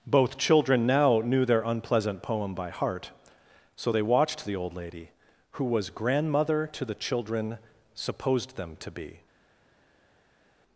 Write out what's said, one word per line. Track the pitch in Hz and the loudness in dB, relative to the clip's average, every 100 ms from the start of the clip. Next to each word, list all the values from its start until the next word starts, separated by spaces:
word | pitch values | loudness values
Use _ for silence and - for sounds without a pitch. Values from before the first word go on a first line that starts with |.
Both | - 139 123 - | 4 4 4 0
children | - 156 131 127 | 4 4 6 4
now | 117 139 143 113 | 4 4 6 4
knew | 120 131 | 2 2
their | 123 113 | 4 2
unpleasant | 113 117 - 117 104 98 | 2 -4 2 2 2 -4
poem | - 110 98 | -4 -2 -2
by | 92 87 | -4 -8
heart; | - 131 92 - - - _ _ - _ | -4 -2 -4 -10 -20 -20 _ _ -20 _
so | - 123 | -6 -2
they | 110 | 0
watched | 107 123 156 - | 2 2 2 -2
the | 104 98 | -6 -4
old | 90 | -6
lady, | 87 85 82 82 _ _ _ _ | -8 -10 -12 -16 _ _ _ _
who | - | -6
was | 127 117 101 | 0 0 -2
grandmother | - 113 139 156 143 151 151 156 | -4 0 0 2 0 0 -2 -2
to | - | -6
the | 113 | -6
children | 104 - 123 110 113 110 113 - _ _ | -6 -2 -4 -2 -4 -4 -8 -16 _ _
supposed | - - - 135 131 120 - | -10 -8 -4 0 0 -2 -10
them | 85 78 | -10 -10
to | - | -12
be. | 85 78 82 _ _ _ _ _ _ _ _ _ _ _ _ _ _ _ | -10 -12 -14 _ _ _ _ _ _ _ _ _ _ _ _ _ _ _